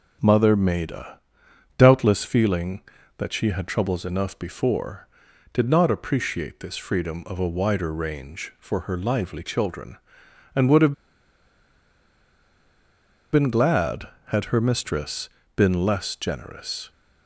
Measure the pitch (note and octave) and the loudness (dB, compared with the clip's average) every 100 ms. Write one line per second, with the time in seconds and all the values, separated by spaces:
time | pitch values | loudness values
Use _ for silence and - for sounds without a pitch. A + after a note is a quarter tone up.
0 | _ _ G#2 G#2+ G#2+ G#2 F#2+ F2 D#2+ - | _ _ 4 6 6 4 2 0 -4 -8
1 | - - _ _ _ _ _ - B2+ C3+ | -14 -18 _ _ _ _ _ 8 8 8
2 | A2 G2+ - A#2+ A2 F2 F2+ F#2+ - - | 4 2 0 2 2 0 -4 -8 -14 -20
3 | _ - G2 - A2 F#2+ F2 - F#2+ F2 | _ -10 -8 -2 -2 -2 -4 -2 -2 -2
4 | F#2 F#2 G2 - A2 - B2+ G2 - G2 | -4 -4 -4 -6 -12 -4 -2 -2 -6 -12
5 | - _ _ _ _ - A#2+ D#3+ E3 G#2 | -20 _ _ _ _ -2 2 2 2 0
6 | - C3+ - F2 D2 - F2 - - F#2+ | -2 -2 -2 -6 -8 -10 -12 -12 -4 -4
7 | E2 E2 - F2+ F2+ F2 G2+ G2+ D#2+ D#2 | -2 -8 -8 -4 -4 0 0 0 -2 -4
8 | D#2+ D2+ C2+ E2 - _ - F#2+ - F2+ | -6 -8 -12 -14 -16 _ -6 -6 -4 -4
9 | G#2 B2+ F#2 D2+ - - G2+ D#2 - - | -2 -4 -4 -8 -6 -4 -4 -6 -16 -20
10 | _ - - - _ - C3 D#3 D#3 C#3 | _ -20 -20 -20 _ 0 4 6 4 2
11 | _ _ _ _ _ _ _ _ _ _ | _ _ _ _ _ _ _ _ _ _
12 | _ _ _ _ _ _ _ _ _ _ | _ _ _ _ _ _ _ _ _ _
13 | _ _ _ D3+ C#3 A2+ C#3+ C3+ D#2 A1+ | _ _ _ 0 2 2 2 2 0 -6
14 | - - - G#2+ - A#2+ A#2+ A#2+ - D#2 | -12 -20 -4 -4 0 0 0 -2 -2 -6
15 | C#2+ - - _ _ - G2 F2+ F#2+ F#2+ | -6 -12 -14 _ _ 2 2 4 0 -2
16 | - - - C#2 - - - - - _ | -4 -8 -6 -8 -10 -16 -12 -12 -14 _
17 | _ _ | _ _